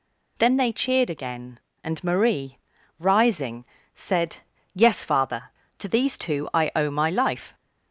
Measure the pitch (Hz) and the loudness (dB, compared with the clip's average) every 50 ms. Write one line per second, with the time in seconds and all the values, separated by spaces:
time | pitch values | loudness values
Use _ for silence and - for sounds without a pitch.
0 | _ _ _ _ _ _ _ _ 220 247 254 269 254 233 220 - - - 254 262 | _ _ _ _ _ _ _ _ 2 2 2 2 0 0 -2 -2 -2 0 2 2
1 | 254 185 160 - 139 127 123 123 123 127 127 - _ _ _ _ - 160 160 - | 2 0 -2 -6 -6 -8 -6 -8 -10 -12 -14 -18 _ _ _ _ -6 -4 -4 -2
2 | - 180 175 190 214 240 190 143 135 135 - _ _ _ _ _ _ _ _ _ | -2 -2 0 2 2 2 0 -2 -6 -8 -14 _ _ _ _ _ _ _ _ _
3 | 160 190 190 214 233 247 190 - 143 117 117 120 123 _ _ _ _ _ _ - | 0 2 4 4 4 2 2 0 -6 -6 -6 -12 -16 _ _ _ _ _ _ -12
4 | - - 190 175 170 160 - - _ _ _ _ _ _ _ 170 214 233 - - | -4 -2 0 0 0 -2 -6 -16 _ _ _ _ _ _ _ 4 4 4 4 2
5 | - - 151 135 135 - 123 113 117 - _ _ _ _ _ _ - 180 214 240 | -2 0 2 2 2 0 -2 -8 -8 -12 _ _ _ _ _ _ -4 -2 0 0
6 | 262 277 - - - - 151 143 147 - - 165 160 - - 156 151 147 143 147 | 0 0 -2 -4 -2 -2 -2 -2 -2 -2 0 0 0 0 0 -2 -2 0 0 0
7 | 151 160 175 226 262 214 127 - - - - _ _ _ _ _ _ _ | 0 0 0 0 0 0 -2 -4 -10 -20 -20 _ _ _ _ _ _ _